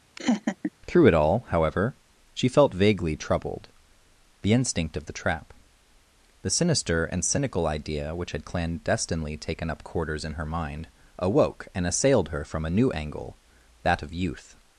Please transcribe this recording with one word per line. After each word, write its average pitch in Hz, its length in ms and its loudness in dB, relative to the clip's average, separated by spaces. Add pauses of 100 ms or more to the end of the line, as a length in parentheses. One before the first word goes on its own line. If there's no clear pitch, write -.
(840)
Through 175 200 8
it 92 80 10
all, 80 340 4
however, 87 480 2 (380)
she - 140 0
felt 139 260 4
vaguely 90 420 2
troubled; - 540 -4 (720)
the 101 100 2
instinct 113 460 0
of - 80 -10
the - 80 -12
trap. - 400 -4 (880)
The 95 80 -2
sinister 104 560 0
and 90 180 -4
cynical - 420 0
idea 76 480 -4
which 87 180 -6
had 78 120 -8
clandestinely 82 960 -2
taken 80 320 -6
up 73 120 -8
quarters 78 440 -4
in 76 80 -8
her 76 120 -6
mind 80 420 -6 (300)
awoke 101 560 0
and 90 120 0
assailed 98 420 2
her 76 160 -6
from 80 220 -6
a 82 100 0
new 123 140 4
angle, 73 480 -8 (440)
that 87 200 2
of 76 100 -10
youth. 85 440 -6 (220)